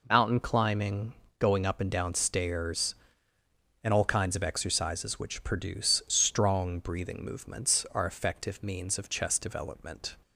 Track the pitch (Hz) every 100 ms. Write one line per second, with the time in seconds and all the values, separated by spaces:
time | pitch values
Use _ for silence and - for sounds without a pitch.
0 | - 117 110 120 - 117 110 104 101 101
1 | 110 - - _ 107 98 95 - 95 92
2 | 90 82 - 95 87 87 85 82 - -
3 | _ _ _ _ _ _ _ _ 113 104
4 | 101 107 95 92 85 - 90 - 82 85
5 | - - - - - 95 95 95 - -
6 | - - - - 101 98 90 87 - 87
7 | 87 87 92 - - - 127 - - 110
8 | 90 - 95 - - 95 101 90 92 -
9 | - - 82 - - 76 69 - - 73
10 | - - _